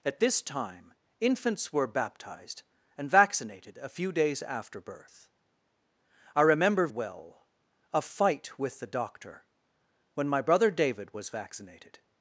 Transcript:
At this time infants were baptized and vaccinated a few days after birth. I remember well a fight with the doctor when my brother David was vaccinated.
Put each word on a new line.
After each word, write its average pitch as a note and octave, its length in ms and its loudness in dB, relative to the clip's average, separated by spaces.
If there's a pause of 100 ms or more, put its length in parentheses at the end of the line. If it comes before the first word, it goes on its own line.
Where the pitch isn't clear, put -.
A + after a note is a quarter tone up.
At C#3 160 -4
this A#3+ 220 2
time F#2+ 520 -10 (260)
infants A#3 520 0
were C#3+ 140 2
baptized G2+ 760 -8 (340)
and C#3+ 120 -8
vaccinated F#3 680 2
a C3+ 120 -12
few F#3 220 -6
days D3+ 300 0
after A2+ 400 -8
birth. - 480 -18 (1040)
I D3 60 4
remember E3+ 460 6
well G2+ 600 -8 (480)
a D#3 80 2
fight - 560 -2
with C3+ 220 -6
the B2 60 -8
doctor G2+ 600 -8 (680)
when C#3+ 140 -2
my C#3 140 0
brother F#3 280 4
David C3 440 -2
was G#2 160 -8
vaccinated. G2 680 -14 (200)